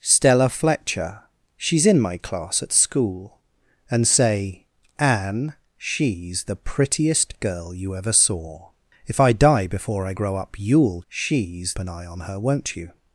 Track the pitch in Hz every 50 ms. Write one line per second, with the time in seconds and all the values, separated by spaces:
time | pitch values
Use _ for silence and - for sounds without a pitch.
0 | - - - - - 135 127 127 131 123 - - - 160 156 - _ - - 101
1 | 85 85 101 107 _ _ _ _ _ _ _ _ - - 170 156 143 113 196 147
2 | 110 90 87 90 - - 95 90 80 92 - - - - - - - - - 143
3 | 123 101 92 92 95 101 _ _ _ _ _ _ _ _ _ _ _ _ 123 120
4 | 117 - - - 127 113 107 101 98 98 90 - _ _ _ _ _ _ _ -
5 | 147 139 120 101 95 98 101 117 139 156 - _ _ _ _ _ - - - -
6 | 156 127 95 87 87 87 90 - - - 98 - _ - - - 139 - - -
7 | 151 156 160 - - _ - _ - 104 90 87 85 87 90 92 95 95 92 92
8 | 92 113 107 - - - 104 85 80 80 78 76 - - _ _ _ _ _ _
9 | - - 110 - 135 127 117 98 139 151 147 113 95 90 101 95 - - 107 98
10 | 95 95 95 98 104 98 95 95 95 _ - - 101 104 135 160 147 107 87 87
11 | - _ - - - - 160 135 101 87 90 87 90 92 - - 92 92 85 85
12 | 87 87 85 87 85 92 98 98 107 131 143 139 - - - 90 85 85 _ _
13 | _ _